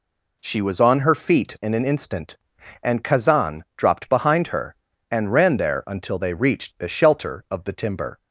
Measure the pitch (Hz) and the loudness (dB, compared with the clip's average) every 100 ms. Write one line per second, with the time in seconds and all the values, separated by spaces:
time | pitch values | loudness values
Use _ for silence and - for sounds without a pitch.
0 | _ _ _ _ - 110 98 90 120 135 | _ _ _ _ -6 -2 -2 4 4 6
1 | 139 160 - 165 - - 107 113 131 147 | 2 0 2 2 2 -6 -2 -2 0 -2
2 | - 90 78 - _ _ - - 120 120 | -4 -6 -8 -18 _ _ -20 -6 -2 -2
3 | - 135 113 151 82 78 - - 98 85 | 0 2 4 2 0 -6 -16 0 2 2
4 | - 123 147 165 170 73 60 _ _ _ | 0 0 2 0 0 -4 -6 _ _ _
5 | _ 117 104 127 185 120 80 69 - 98 | _ -4 0 2 2 2 0 -2 -6 -8
6 | - 92 92 85 135 104 - _ - - | -6 -4 -4 0 -2 -2 -8 _ -8 4
7 | 156 151 76 65 _ 95 - 95 110 92 | 4 4 -4 -10 _ -8 -6 -6 -6 -6
8 | 65 - _ | -8 -10 _